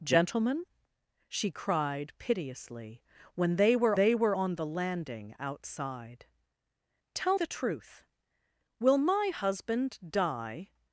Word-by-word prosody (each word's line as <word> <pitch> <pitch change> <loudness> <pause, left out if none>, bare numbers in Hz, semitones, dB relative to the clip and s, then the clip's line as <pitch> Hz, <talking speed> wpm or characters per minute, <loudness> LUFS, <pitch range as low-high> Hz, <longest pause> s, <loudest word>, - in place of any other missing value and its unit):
Gentlemen," 230 - +3 0.6
she 205 - -1
cried 145 -4 -2
piteously, 125 - -5 0.3
when 175 -1 +1
they 210 +4 +7
were 235 -3 +4
they 205 +4 +6
were 225 -3 +3
on 190 -2 0
the 160 -2 -4
landing 155 -11 -5
outside," 135 -3 -8 0.9
tell 380 +1 +2
the 345 -4 0
truth! - - -5 0.8
"Will 265 +3 +6
my 385 +7 +3
husband 225 - -2
die 160 - -2
180 Hz, 110 wpm, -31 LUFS, 140-230 Hz, 0.9 s, they